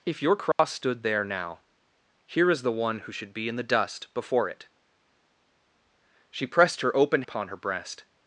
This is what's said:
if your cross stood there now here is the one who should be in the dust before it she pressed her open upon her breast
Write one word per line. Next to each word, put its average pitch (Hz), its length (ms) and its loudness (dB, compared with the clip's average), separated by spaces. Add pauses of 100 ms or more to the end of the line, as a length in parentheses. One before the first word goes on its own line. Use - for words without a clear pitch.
if 160 180 -4
your 160 140 4
cross - 360 2
stood 123 320 -4
there 107 240 0
now 90 360 -6 (640)
here 175 260 2
is 139 120 0
the 123 100 0
one 113 280 -2
who 113 120 -12
should 101 200 -12
be 110 160 -6
in 117 80 -4
the 120 80 -4
dust 113 500 0
before 117 340 0
it - 200 -12 (1600)
she - 160 -4
pressed - 360 4
her 127 120 0
open 139 280 4
upon 107 260 -6
her 92 100 -12
breast 92 460 -6 (240)